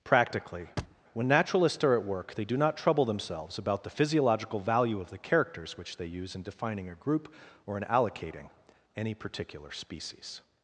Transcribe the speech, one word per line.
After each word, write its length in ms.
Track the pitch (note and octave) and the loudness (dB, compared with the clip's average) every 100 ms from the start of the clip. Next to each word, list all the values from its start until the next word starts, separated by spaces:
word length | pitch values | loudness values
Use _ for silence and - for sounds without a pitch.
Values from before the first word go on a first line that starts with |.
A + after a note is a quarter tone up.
Practically, 640 | - B2+ A#2 G#2+ - F2 E2 - - - _ | 6 6 6 0 -6 -10 -6 -8 -8 -18 _
when 140 | A2+ B2+ | -2 4
naturalists 560 | D3 E3+ F#3+ E3 - | 6 6 4 4 4
are 100 | D3 | 4
at 100 | A#2+ | 4
work, 300 | G2+ F#2+ - | 2 -6 -6
they 100 | - | -8
do 120 | G#2 B2+ | -2 2
not 220 | D3+ - | 2 2
trouble 260 | - D3+ | 2 4
themselves 540 | A#2+ G#2 - E2 D#2+ - | 2 0 -4 -8 -8 -6
about 260 | G#2 G2+ | -2 -2
the 60 | G#2 | -4
physiological 720 | - D3+ D#3 B2+ A2 G#2+ A2 | -2 2 4 4 2 0 -4
value 400 | G2 A#2 A#2+ G2+ | 2 2 2 0
of 100 | F2+ | -6
the 80 | G2 | -12
characters 580 | - E3 C#3 - D#2+ - | 2 2 2 -6 -12 -12
which 220 | F2 - | -12 -10
they 80 | F2 | -8
use 300 | F2 F#2 F#2 | -8 -8 -8
in 80 | |
defining 440 | F#2 - A2+ G#2 F#2 | -10 -6 -6 -6 -8
a 80 | E2+ | -8
group 380 | C3+ D3+ D3+ - - - - | -2 -2 -4 -20 -20 -18 -8
or 100 | G2+ | -6
in 80 | |
allocating 680 | G2+ A#2+ A2 - E2 D2+ C#2+ _ _ _ _ - | 2 2 2 -2 -10 -10 -16 _ _ _ _ -6
any 180 | A2 | -4
particular 580 | G#2+ G2+ - F2 D2+ D2 | -4 -8 -8 -10 -10 -14
species. 720 | - - D#2+ - - - - _ _ | -14 -12 -10 -12 -14 -16 -16 _ _